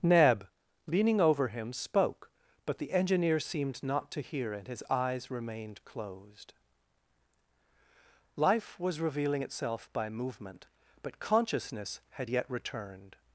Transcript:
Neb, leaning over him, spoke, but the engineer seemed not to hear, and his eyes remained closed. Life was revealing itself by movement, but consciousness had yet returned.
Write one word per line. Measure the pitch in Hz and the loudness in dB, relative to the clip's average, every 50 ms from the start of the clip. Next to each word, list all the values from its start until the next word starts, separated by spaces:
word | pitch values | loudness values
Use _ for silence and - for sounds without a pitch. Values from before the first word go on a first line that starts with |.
| - | 6
Neb, | 170 175 170 156 131 117 101 98 - _ _ _ _ _ _ _ | 8 8 10 10 8 6 4 -2 -16 _ _ _ _ _ _ _
leaning | - 151 190 214 226 220 208 | -2 0 2 4 4 4 6
over | 180 160 151 - 135 113 | 6 6 6 4 0 -2
him, | 110 120 110 113 127 | -2 -6 -8 -6 -6
spoke, | - - - - 202 185 - - _ - _ _ _ _ _ _ _ _ | -8 -10 0 2 4 4 4 0 _ -20 _ _ _ _ _ _ _ _
but | - 135 - | -6 -4 -4
the | 147 139 | -6 0
engineer | 165 180 185 175 190 180 170 165 160 156 | 0 0 2 2 2 2 4 2 2 0
seemed | - - - 151 143 139 127 - - | 0 -4 -4 -2 -2 -2 -4 -6 -4
not | 135 139 143 - _ | -2 -2 -2 -4 _
to | - 156 | -8 -8
hear, | 135 - - 139 123 110 107 | -8 -6 -6 -4 -4 -4 -6
and | 104 95 | -8 -8
his | 123 127 - - - | -10 -10 -10 -4 -2
eyes | 139 127 127 127 127 127 - - | -2 0 0 -2 -4 -6 -6 -8
remained | 127 123 117 117 110 113 110 107 104 - _ | -8 -8 -6 -6 -8 -8 -10 -10 -12 -16 _
closed. | - - 120 107 101 92 95 98 104 104 - - - _ _ _ _ _ _ _ _ _ _ _ _ _ _ _ _ _ _ _ _ _ _ _ _ _ _ _ _ _ _ _ _ _ _ _ _ _ | -12 -10 -10 -8 -8 -10 -14 -16 -20 -20 -20 -20 -20 _ _ _ _ _ _ _ _ _ _ _ _ _ _ _ _ _ _ _ _ _ _ _ _ _ _ _ _ _ _ _ _ _ _ _ _ _
Life | 151 147 175 220 233 - - - - | 2 4 4 4 2 0 -8 -10 -4
was | 175 185 165 151 | -2 -2 -2 0
revealing | 165 160 135 147 147 143 143 139 | -2 -2 0 0 0 0 0 -2
itself | 139 - - - 151 120 113 113 - - | -2 -6 -6 -4 -4 -4 -4 -4 -8 -6
by | _ 120 110 107 | _ -4 -4 -2
movement, | 110 113 127 131 120 - 104 95 92 - - _ _ _ _ _ _ _ | -4 -4 -4 -4 -6 -8 -12 -12 -12 -14 -20 _ _ _ _ _ _ _
but | - 143 - _ | -12 -12 -10 _
consciousness | - - 214 226 233 - - 123 - - - 107 101 - - - _ _ | 0 2 2 2 4 2 -2 -2 -2 -4 -8 -8 -8 -8 -10 -12 _ _
had | - - 131 | -8 -8 -4
yet | 113 120 123 - - | 0 0 0 0 0
returned. | 127 120 - - - 120 104 98 95 95 98 98 - _ _ _ | -6 -6 -6 -6 -8 -8 -8 -8 -12 -16 -18 -20 -20 _ _ _